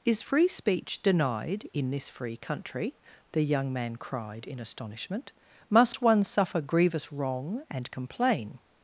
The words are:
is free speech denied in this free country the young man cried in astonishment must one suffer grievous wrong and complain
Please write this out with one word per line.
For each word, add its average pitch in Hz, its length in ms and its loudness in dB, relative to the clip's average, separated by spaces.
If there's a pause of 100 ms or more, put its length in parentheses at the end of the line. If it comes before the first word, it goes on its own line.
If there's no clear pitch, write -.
is 226 200 2
free 320 260 4
speech - 560 -2
denied 156 680 0
in 131 180 -2
this 139 180 -4
free 117 280 -6
country 143 600 -6 (340)
the 156 120 2
young 139 300 0
man 120 240 -4
cried 113 500 -8
in 131 120 -8
astonishment 117 720 -8 (380)
must 233 320 6
one 220 220 6
suffer 185 380 2
grievous 165 520 2
wrong 143 580 -4
and 127 200 -6
complain 131 680 -2 (240)